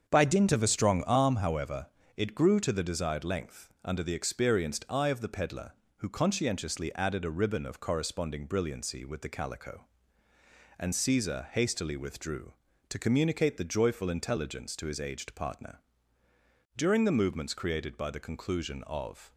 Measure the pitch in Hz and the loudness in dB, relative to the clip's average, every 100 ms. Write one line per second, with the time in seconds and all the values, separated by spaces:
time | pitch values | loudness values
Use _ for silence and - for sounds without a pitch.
0 | _ 151 147 185 196 131 107 - 104 92 | _ 6 6 6 6 6 4 4 4 4
1 | 82 123 135 120 95 78 73 69 - _ | 4 4 4 2 2 0 -2 -6 -8 _
2 | _ - 104 - 170 208 202 98 87 85 | _ -4 -4 4 6 6 2 0 -2 -2
3 | 82 78 85 90 - - - _ - 90 | -2 -2 -2 -4 -6 -20 -20 _ -4 -2
4 | 85 82 - - 123 107 80 73 - 135 | -2 -2 -4 2 4 4 2 -4 -4 0
5 | 147 127 110 - 82 65 - _ _ _ | 0 -2 -4 -4 -4 -4 -12 _ _ _
6 | 104 - 175 196 139 92 82 - 80 - | -8 0 0 2 0 -2 -4 -4 -4 -2
7 | 95 95 85 80 107 104 67 - - 82 | -2 0 -2 0 0 0 -6 -8 -2 -2
8 | 73 - 82 73 73 95 82 65 - 65 | -2 -4 -4 -4 -2 -2 -2 -4 -8 -8
9 | 65 76 - - 69 57 - - _ _ | -10 -8 -8 -6 -6 -8 -12 -16 _ _
10 | _ _ _ _ _ - - - 90 87 | _ _ _ _ _ -20 -20 -6 -4 0
11 | - 131 92 65 - - 120 - 80 71 | 2 2 2 -4 -4 0 0 0 -4 -4
12 | 69 - 80 69 - _ _ _ _ 107 | -6 -8 -6 -6 -8 _ _ _ _ -2
13 | 117 131 160 156 156 - 85 107 117 - | 2 4 4 4 0 2 -2 2 2 2
14 | 92 85 - 107 73 65 - - 78 73 | -2 -2 -2 -2 -2 -8 -10 -8 -6 -4
15 | 71 67 - - 71 - - - _ _ | -6 -6 -10 -6 -8 -6 -14 -18 _ _
16 | _ _ _ _ _ _ _ - 165 220 | _ _ _ _ _ _ _ -2 2 4
17 | 220 131 95 80 71 - 90 80 76 - | 4 4 4 2 -6 -4 -2 -2 -4 -6
18 | 73 73 - 78 - 90 73 69 - 73 | -6 -6 -10 -8 -2 -2 -2 -8 -6 -6
19 | 58 50 - | -6 -12 -20